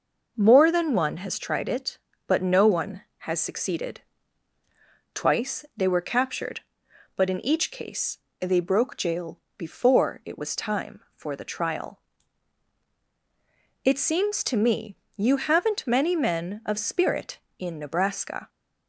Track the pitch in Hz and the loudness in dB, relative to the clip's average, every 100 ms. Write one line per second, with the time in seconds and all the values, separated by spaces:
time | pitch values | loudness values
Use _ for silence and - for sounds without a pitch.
0 | _ _ _ - 202 262 330 339 330 220 | _ _ _ 2 8 10 8 4 2 2
1 | 151 160 185 - - 156 - 269 - - | 0 -2 -8 -8 -4 -4 -2 -4 -6 -14
2 | _ _ - 185 185 180 214 170 156 175 | _ _ 0 0 4 6 6 4 -2 -10
3 | _ _ - 165 - - - 170 95 - | _ _ -6 -4 -4 -6 -4 -4 -6 -10
4 | _ _ _ _ _ _ _ _ _ _ | _ _ _ _ _ _ _ _ _ _
5 | _ - - 156 262 - - - 190 180 | _ -2 0 0 -2 -10 -12 -2 0 0
6 | 175 240 262 - - - _ _ _ - | 0 -2 -2 -6 -8 -10 _ _ _ -20
7 | _ - 190 185 - 320 - - - - | _ -2 0 0 0 0 -2 -6 -10 -6
8 | - - _ _ 185 180 175 190 254 - | -8 -8 _ _ 0 0 2 0 0 -2
9 | 170 165 165 170 _ - 160 - 247 254 | -2 -2 -6 -12 _ -12 -12 2 4 4
10 | 151 - - - 151 - - 208 - - | 2 -2 -12 -8 -8 -6 -4 -4 -6 -14
11 | _ _ 151 143 - - 165 156 - - | _ _ -8 -8 -10 -4 -4 -4 -8 -12
12 | _ _ _ _ _ _ _ _ _ _ | _ _ _ _ _ _ _ _ _ _
13 | _ _ _ _ _ _ _ _ 254 277 | _ _ _ _ _ _ _ _ 0 2
14 | - 330 415 403 - 214 233 208 - - | 0 0 0 -2 -2 2 2 0 -4 -16
15 | _ - 220 269 - 330 440 415 - 247 | _ -2 0 0 2 2 2 -2 0 0
16 | 320 349 233 165 175 208 - 208 - - | 2 0 0 -2 -4 -8 -6 -4 -4 0
17 | 349 - - - _ _ 180 160 147 170 | 0 0 -6 -18 _ _ -8 -6 -4 0
18 | 196 196 - - - _ _ _ | 0 -2 -10 -10 -12 _ _ _